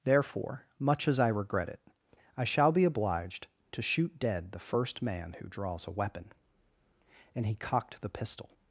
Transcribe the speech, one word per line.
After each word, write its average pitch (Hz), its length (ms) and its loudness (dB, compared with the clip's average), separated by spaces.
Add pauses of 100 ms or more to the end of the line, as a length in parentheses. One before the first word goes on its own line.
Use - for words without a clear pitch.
Therefore, 135 600 2 (140)
much 143 280 2
as 135 120 4
I 123 80 6
regret 101 420 0
it, - 120 -14 (560)
I 127 60 -2
shall 147 280 4
be 180 120 4
obliged 98 640 0 (240)
to - 100 -6
shoot - 380 0
dead 92 320 -2
the 85 80 -12
first - 420 -2
man 87 380 -4
who - 80 -12
draws 92 400 -6
a 87 40 -8
weapon," 98 400 -4 (1040)
and 117 100 -2
he 107 100 0
cocked - 460 -2
the 104 80 -6
pistol. - 420 -8 (180)